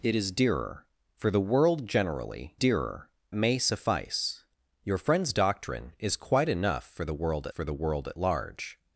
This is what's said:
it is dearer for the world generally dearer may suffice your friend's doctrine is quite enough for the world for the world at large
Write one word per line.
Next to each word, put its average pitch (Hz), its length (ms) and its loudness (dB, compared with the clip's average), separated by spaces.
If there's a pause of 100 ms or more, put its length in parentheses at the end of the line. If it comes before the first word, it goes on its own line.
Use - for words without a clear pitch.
it 113 140 2
is 98 160 0
dearer 90 560 0 (280)
for 110 140 0
the 101 120 4
world 139 440 2
generally 67 720 -2
dearer 69 560 0 (240)
may 117 240 2
suffice - 840 -2 (400)
your 95 120 0
friend's 160 360 0
doctrine 67 680 0
is 104 160 -2
quite 143 340 2
enough 92 400 0
for - 160 -8
the 76 100 -2
world 76 340 -2
for - 160 -6
the 76 100 -2
world 73 360 -2
at - 80 -10
large 80 600 -4 (180)